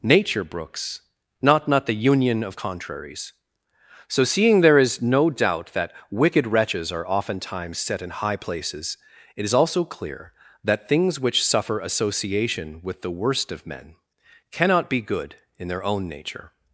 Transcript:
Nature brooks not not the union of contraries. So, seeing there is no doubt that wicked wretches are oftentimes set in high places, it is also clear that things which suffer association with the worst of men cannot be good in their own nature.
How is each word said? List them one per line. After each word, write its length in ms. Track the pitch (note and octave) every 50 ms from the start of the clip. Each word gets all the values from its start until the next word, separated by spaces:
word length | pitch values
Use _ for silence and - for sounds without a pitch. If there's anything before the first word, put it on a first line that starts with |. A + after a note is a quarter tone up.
| -
Nature 400 | A2 C#3+ G3 G#3 - - A2 F2+
brooks 580 | D#2+ - E2+ D#2+ - - - - - - - _ _ _ _ _ _ _ _ -
not 240 | C#3 D3+ D3+ D3
not 180 | C#3 C#3+ C3+ -
the 160 | - A2 G#2+
union 420 | A2 C3+ C#3 C3+ B2+ B2 A#2 A2 A2
of 140 | G2 F#2
contraries. 760 | - - G2+ F#2 F2+ - - D2+ C#2+ D2 C#2+ C#2+ - - - _ _ _ _ _ _ _ _ _ _ _ _ - - -
So, 160 | _ - - C3
seeing 380 | - - F#3+ G#3+ A#3 A3 F#3+
there 180 | E3+ D#3+ D3 C#3+
is 220 | C3+ A#2+ - -
no 280 | A#2+ A#2+ B2+ C#3 D#3 E3
doubt 420 | C3+ - A#2+ G2 F2 E2 - - -
that 180 | F#2+ F2 - - - - _
wicked 380 | G2 G#2 C#3+ E3+ - D#3 B2+
wretches 420 | A2 G#2+ A2 A2 - - F2+ E2 D#2
are 180 | F2 E2 E2
oftentimes 720 | F2+ F#2+ G2+ - - G2+ F#2+ - - F#2+ F2+ F2 E2+ E2+
set 240 | - - - A2 F2+
in 80 | F#2 F2+
high 280 | - - - G#2+ G#2
places, 580 | G2 - - F2 E2 D2+ - - D2+ D#2 - - _ _ _ - - - _ _
it 80 | - G#2
is 100 | G2+ A#2
also 300 | B2+ D#3 D#3 - F3+ E3+
clear 480 | E3 - - G2+ D#2 C2+ - - - _ _ _ - _ _ -
that 240 | G#2 G#2 - -
things 320 | - D3 D#3+ F3+ F#3 D#3 C#3
which 260 | C3 B2 - - -
suffer 340 | - - A2 - - A2 G#2+
association 1000 | F2+ F#2 - - A2+ G#2 G2 - - G2 G2 G#2 A2+ A#2+ - - E2 D#2 D#2 E2
with 200 | F2+ F#2 F2+ _
the 100 | - F2+
worst 400 | F2 F2 G#2 C3 C3+ - - -
of 160 | F2+ F2 _
men 280 | D#2+ C#2+ C2 C#2+ D2+ E2 _ _ _ _ _ _ _ - _ _ _
cannot 380 | - - E3+ G3 F#3 F3 D3 -
be 120 | C3 B2
good 340 | G#2+ - G#2 E2+ C#2+ D2 - _ _ _ _
in 100 | _ F2+
their 160 | F2 F2+ F#2 F#2
own 240 | G2+ G#2 G2 F#2+
nature. 460 | E2+ D2 C#2 - - - - - E2 _ _ _ _